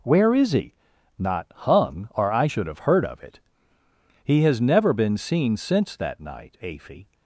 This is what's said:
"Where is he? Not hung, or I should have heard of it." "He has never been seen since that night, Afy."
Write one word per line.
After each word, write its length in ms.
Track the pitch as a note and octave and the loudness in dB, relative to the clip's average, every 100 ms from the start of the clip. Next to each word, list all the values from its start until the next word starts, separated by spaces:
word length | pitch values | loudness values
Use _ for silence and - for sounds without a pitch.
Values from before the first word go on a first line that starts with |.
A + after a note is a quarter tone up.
"Where 300 | A#2+ E3+ A3 | 4 4 4
is 200 | C4 C4 | 4 2
he? 200 | B2+ - _ _ _ _ - | 0 -2 _ _ _ _ -6
Not 260 | F#2 F2+ D#2+ | -4 -4 -6
hung, 560 | - - F#3+ C#2 D2 G#2+ | -8 2 2 2 -6 -8
or 200 | - G2+ | -2 0
I 160 | A2+ | 0
should 220 | D3 - E2 | 0 -2 -6
have 140 | D#2 | -4
heard 260 | - F3+ C#2 | 0 0 0
of 160 | - | -10
it." 180 | - - _ _ _ _ _ _ _ _ - | -18 -20 _ _ _ _ _ _ _ _ 0
"He 160 | D3+ | 2
has 180 | D#3 A#2 | 2 2
never 320 | B2 F#3 G#3+ | 2 2 2
been 240 | A2+ G#2+ G#2 | 0 0 -2
seen 400 | - E3+ B2+ G#2+ | -4 -2 -2 -2
since 400 | - F#3+ G#3+ - | -2 -2 -2 -6
that 240 | D#2 - | -10 -10
night, 380 | D2+ A#1+ A1+ _ | -14 -14 -18 _
Afy." 460 | F2+ D2 - D2 G2 _ | -12 -12 -16 -20 -20 _